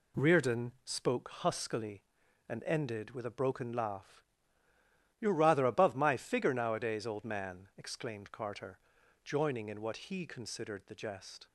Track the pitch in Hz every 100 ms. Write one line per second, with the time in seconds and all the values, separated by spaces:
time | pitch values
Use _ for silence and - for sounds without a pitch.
0 | _ - 143 175 127 117 120 - - -
1 | - 120 - - 175 - - 131 110 101
2 | _ _ _ _ - 113 - 160 139 113
3 | 107 123 117 - 135 131 120 120 110 95
4 | - - _ _ _ _ _ _ _ _
5 | _ _ 214 160 156 143 127 113 190 131
6 | 147 123 - 247 208 123 117 110 113 110
7 | 113 104 117 101 95 90 98 - - -
8 | 123 104 101 - 107 101 98 95 _ _
9 | _ _ - 143 151 120 107 104 110 107
10 | - 190 156 - 107 - 113 101 _ 107
11 | 110 98 - - -